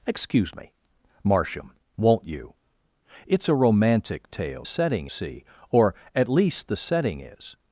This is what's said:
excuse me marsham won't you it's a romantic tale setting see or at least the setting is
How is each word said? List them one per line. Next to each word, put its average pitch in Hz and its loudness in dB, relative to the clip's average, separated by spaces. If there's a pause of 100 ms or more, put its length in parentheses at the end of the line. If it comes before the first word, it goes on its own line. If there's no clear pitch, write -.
excuse - 0
me - -18 (500)
marsham 95 0 (220)
won't 113 2
you 73 -12 (720)
it's 185 -2
a 156 4
romantic 110 2
tale 65 -8
setting 139 -4
see 67 -10 (260)
or 110 4 (200)
at 127 2
least 165 0
the 104 -2
setting 131 -4
is - -20 (160)